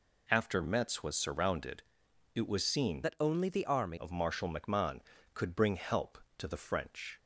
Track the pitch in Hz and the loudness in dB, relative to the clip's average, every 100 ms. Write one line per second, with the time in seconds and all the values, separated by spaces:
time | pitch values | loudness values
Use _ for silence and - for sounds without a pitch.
0 | _ _ - 110 - 95 82 113 - - | _ _ 2 2 4 0 2 0 0 -4
1 | 76 - - 71 95 85 65 - _ _ | -4 -4 -2 0 2 2 -4 -10 _ _
2 | _ _ _ 117 113 98 - 151 120 73 | _ _ _ -4 0 0 0 2 0 0
3 | - - 151 165 185 196 - 139 98 82 | -4 0 0 2 0 -2 0 0 0 -4
4 | 82 87 85 - 92 76 - 101 85 65 | -6 0 0 0 -2 -2 0 2 2 -2
5 | - - - - 95 85 107 92 - 110 | -14 -20 -14 -4 -2 4 4 4 0 0
6 | - - - - - - - - - - | -2 -10 -20 -10 -6 -6 -2 -4 -4 -10
7 | - - | -12 -12